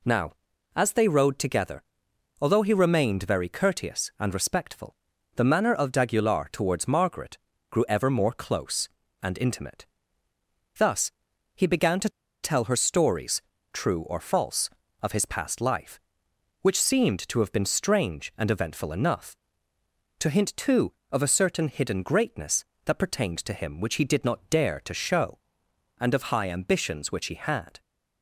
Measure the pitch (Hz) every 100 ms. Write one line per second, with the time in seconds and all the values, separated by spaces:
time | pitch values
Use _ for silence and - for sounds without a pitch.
0 | 123 113 80 _ _ _ _ - 208 -
1 | 220 147 139 135 139 113 92 71 _ _
2 | _ _ _ _ 143 208 202 202 175 165
3 | 127 98 95 95 90 - 196 - 85 -
4 | - _ 104 92 - 180 - - 104 _
5 | _ _ _ - 123 165 226 208 139 131
6 | 123 113 107 87 71 - 98 87 - 147
7 | 180 - 64 - _ _ _ 110 117 104
8 | 135 127 101 - - 90 67 - - _
9 | _ _ 95 92 127 - 69 - - _
10 | _ _ _ _ _ _ _ - 214 107
11 | - _ _ _ _ - 180 170 170 185
12 | 202 _ _ _ - 143 113 123 - 180
13 | 147 85 - - _ _ _ - 117 85
14 | 85 85 - 185 80 - - _ _ _
15 | 104 107 - - 76 - 123 98 - -
16 | _ _ _ _ _ _ 190 - - 269
17 | 208 92 - 120 104 107 101 - - 208
18 | 117 73 - - 107 104 82 - 80 82
19 | 160 135 - - _ _ _ _ _ _
20 | _ _ 160 165 202 - - 254 104 _
21 | _ 135 139 - 185 - 156 - 123 95
22 | 92 180 233 - 73 - - _ - -
23 | 190 - 101 85 - 98 73 73 110 -
24 | 143 147 123 113 _ 160 123 71 - 92
25 | - 175 110 - _ _ _ _ _ _
26 | 120 131 - 117 95 87 92 185 - 76
27 | - 90 - - - 139 - - _ _
28 | _ _